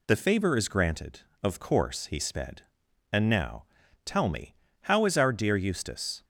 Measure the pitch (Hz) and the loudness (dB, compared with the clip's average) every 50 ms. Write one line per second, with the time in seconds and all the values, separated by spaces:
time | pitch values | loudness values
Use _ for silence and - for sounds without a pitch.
0 | _ - 110 - - 196 214 226 208 185 143 113 98 - - 98 90 82 80 - | _ 2 2 2 4 2 2 2 2 2 2 0 0 0 0 2 2 2 0 -4
1 | 78 73 - - - _ _ _ - 101 90 - - - 156 113 65 - - - | -10 -14 -16 -18 -20 _ _ _ -4 -4 -4 -4 -4 0 2 2 2 0 -4 -10
2 | - - - - - - - - 65 65 - - - _ _ _ _ _ _ _ | -8 -6 -6 -4 -6 -6 -6 -6 -8 -8 -10 -18 -20 _ _ _ _ _ _ _
3 | _ _ - 104 107 110 113 98 71 57 57 - - _ _ _ _ _ _ _ | _ _ 0 2 2 4 2 2 0 -4 -8 -14 -18 _ _ _ _ _ _ _
4 | _ - - - 160 98 73 - - - _ _ _ _ _ _ _ - 202 214 | _ -4 -2 0 0 0 -2 -4 -8 -14 _ _ _ _ _ _ _ 0 2 2
5 | 220 202 170 160 135 131 120 98 110 104 104 98 92 98 90 - - - 62 - | 2 2 4 4 4 4 2 2 2 2 2 2 2 -2 -2 -4 -6 -10 -8 -8
6 | - - - - _ | -8 -8 -8 -10 _